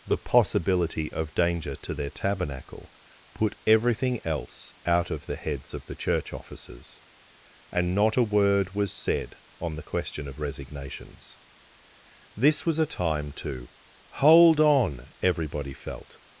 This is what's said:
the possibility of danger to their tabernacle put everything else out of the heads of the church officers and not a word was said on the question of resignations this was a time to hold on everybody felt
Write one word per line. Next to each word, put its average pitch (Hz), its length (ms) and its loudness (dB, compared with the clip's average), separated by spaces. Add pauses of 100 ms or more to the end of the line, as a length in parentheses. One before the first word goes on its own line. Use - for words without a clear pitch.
the 98 120 2
possibility 90 920 2
of 78 220 -4
danger 85 420 0
to - 180 -8
their 71 160 -4
tabernacle 85 840 -4 (400)
put 110 220 0 (120)
everything 117 580 2
else - 480 -4 (120)
out 85 260 2
of 73 140 -6
the 73 100 -4
heads 71 380 -6
of 71 120 -8
the 78 100 -6
church 82 380 -2
officers - 680 -10 (720)
and 90 220 0
not 107 240 4
a 127 60 4
word 101 500 4
was 101 200 0
said 71 420 -2 (240)
on 80 160 -2
the 78 80 -6
question 78 440 -4
of 67 120 -8
resignations 69 960 -8 (1000)
this 139 300 2
was 160 140 0
a 160 60 2
time 76 480 -2
to 64 360 -6 (400)
hold 160 500 6
on 107 520 2 (100)
everybody 76 520 0
felt - 460 -8 (200)